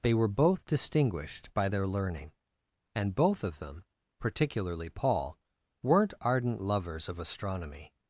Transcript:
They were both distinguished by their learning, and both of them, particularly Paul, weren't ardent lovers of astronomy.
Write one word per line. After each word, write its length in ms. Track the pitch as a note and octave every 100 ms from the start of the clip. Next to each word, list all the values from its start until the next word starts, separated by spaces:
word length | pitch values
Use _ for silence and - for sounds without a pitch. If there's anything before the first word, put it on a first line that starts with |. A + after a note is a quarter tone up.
They 120 | A#2
were 140 | A2+ A2
both 380 | G2+ D#3 F#3
distinguished 880 | - D3+ - D#3 C3 E2 D#2 - -
by 160 | - G2
their 180 | G2+ F#2+
learning, 460 | G2 F#2+ D#2+ D2 _ _ _ _ _ _
and 220 | A2+ G2+ F#2+
both 280 | F3+ G3+
of 160 | G2 D#2+
them, 240 | D2+ D#2 - _ _ _
particularly 720 | A#2 - D3 A2+ F2+ E2 E2
Paul, 480 | - C#3 F#2+ C#2 - _ _ _ _
weren't 320 | B2 F3 G#3 -
ardent 400 | A#2+ B2+ A#2+ G#2+
lovers 480 | G2 G#2 E2+ D#2+ E2+
of 100 | E2+
astronomy. 760 | E2 - G2+ F#2+ D#2 D2 D#2 _